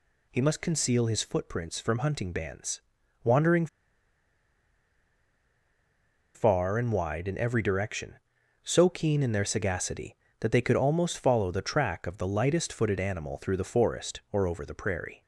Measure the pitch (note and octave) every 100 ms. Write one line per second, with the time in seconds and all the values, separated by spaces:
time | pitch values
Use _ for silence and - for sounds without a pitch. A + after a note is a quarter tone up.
0 | _ _ _ B2 C#3+ - - D#3+ - A#2+
1 | A2+ A2 - D#3+ - - E2 - - A#2
2 | D3+ D3 F2+ E2+ D#2 - - - _ _
3 | _ _ A2+ B2+ D#3+ F3 D#3+ _ _ _
4 | _ _ _ _ _ _ _ _ _ _
5 | _ _ _ _ _ _ _ _ _ _
6 | _ _ _ - A2+ F2+ F2+ G#2+ A#2+ G#2
7 | E2 D#2 F#2+ F#2+ A#2+ A#2+ G#2 F#2+ G#2+ -
8 | - - _ _ _ _ - - F3+ -
9 | D#3 D3 C3 G#2 G2+ A2 G2 F2+ - -
10 | - - _ _ A2 B2 - A2+ C3+ E3
11 | F3 - C#3 A#2+ F#2 F#2+ - D#3 B2 E2
12 | F#2 - F#2 G2+ C3 E3 - - G#2+ F#2+
13 | F#2+ F2+ C#2+ C#2 - F#2 F#2 A#2+ G#2 A#1+
14 | - - _ G2+ F#2 E2 C#2+ D2 G#2+ E2+
15 | - -